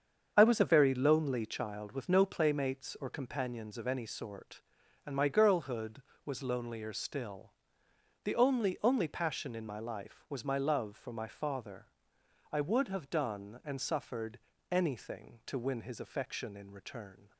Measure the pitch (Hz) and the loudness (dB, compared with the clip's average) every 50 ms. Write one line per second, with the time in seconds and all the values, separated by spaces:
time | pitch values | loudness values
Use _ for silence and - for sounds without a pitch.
0 | _ _ _ _ _ _ _ - 214 226 233 - 190 135 165 151 143 135 131 127 | _ _ _ _ _ _ _ 8 10 10 8 4 6 6 8 8 8 6 4 4
1 | 131 147 156 160 160 143 131 120 110 - - - 123 107 104 104 107 104 107 135 | 4 4 4 4 4 0 -2 -2 -2 -4 -4 -4 -4 -4 -4 -8 -8 -6 -8 -8
2 | - - 180 190 196 190 - - 160 151 147 147 139 131 135 _ - - - - | 0 4 4 4 4 4 2 2 2 2 4 2 0 -2 -2 _ -10 -14 -10 -8
3 | 139 123 - - 135 - - 147 127 123 123 117 110 107 104 117 107 123 135 131 | -8 -8 -6 -6 -8 -6 -4 -4 -4 -4 -4 -6 -8 -8 -8 -4 -2 -2 -2 -2
4 | 117 110 - - 123 107 101 - - _ - - _ _ _ _ _ _ _ _ | -4 -8 -8 -8 -8 -8 -8 -12 -12 _ -20 -20 _ _ _ _ _ _ _ _
5 | _ 147 139 139 143 143 - 214 220 214 190 170 - - 123 113 113 110 110 135 | _ -4 0 0 0 4 6 6 6 8 6 4 0 -2 -4 -4 -4 -6 -10 -14
6 | _ _ _ _ _ - 135 - 135 127 123 123 120 120 117 113 107 110 104 - | _ _ _ _ _ -8 -6 -4 -2 -2 -2 -2 -2 -6 -6 -6 -6 -6 -6 -8
7 | - - - 143 120 107 98 95 104 110 _ _ _ _ _ _ _ _ _ _ | -8 -6 -4 -6 -4 -6 -8 -12 -14 -20 _ _ _ _ _ _ _ _ _ _
8 | _ _ _ _ _ 208 220 - 247 277 262 240 226 190 180 - - 233 269 254 | _ _ _ _ _ -2 4 4 4 4 4 2 0 0 0 2 2 2 2 2
9 | 175 147 - - 170 160 - - - 131 113 113 110 110 104 107 113 120 113 101 | 0 -2 -2 -4 -4 -4 -4 -4 -8 -6 -6 -6 -6 -6 -6 -6 -6 -6 -6 -6
10 | 101 - - - _ _ 147 127 110 135 135 139 139 143 151 135 113 104 98 - | -8 -10 -16 -20 _ _ -10 -6 -2 -2 0 0 2 2 2 0 0 -4 -8 -12
11 | - 131 117 113 110 107 - - 151 147 139 131 110 107 95 98 - _ _ _ | -12 -8 -6 -6 -6 -8 -6 -6 -4 -4 -4 -4 -8 -10 -14 -14 -16 _ _ _
12 | _ _ _ _ _ _ _ _ _ _ - 147 147 151 214 254 269 196 190 185 | _ _ _ _ _ _ _ _ _ _ -2 -2 0 2 2 0 0 0 -4 -6
13 | 139 _ - 156 139 117 104 101 101 101 110 120 - 156 135 135 - - 165 143 | -6 _ -2 0 0 0 -4 -6 -8 -10 -12 -12 -8 -8 -6 -6 -2 -2 -2 -2
14 | - - 135 117 113 113 110 - _ _ _ _ _ _ 175 185 180 151 127 - | -2 -4 -6 -6 -6 -6 -8 -14 _ _ _ _ _ _ 0 2 2 0 -2 -4
15 | - - 107 92 - - 123 113 _ - - 127 117 135 131 117 98 127 120 - | -8 -10 -10 -10 -10 -18 -20 -18 _ -6 -6 -4 -2 -2 -4 -4 -6 -8 -10 -10
16 | 117 - - 147 127 _ - - - 110 101 101 101 98 101 98 _ - - 123 | -10 -6 -6 -6 -6 _ -8 -8 -8 -8 -10 -12 -14 -14 -16 -14 _ -12 -10 -10
17 | 107 98 98 95 101 101 _ | -12 -12 -16 -20 -20 -20 _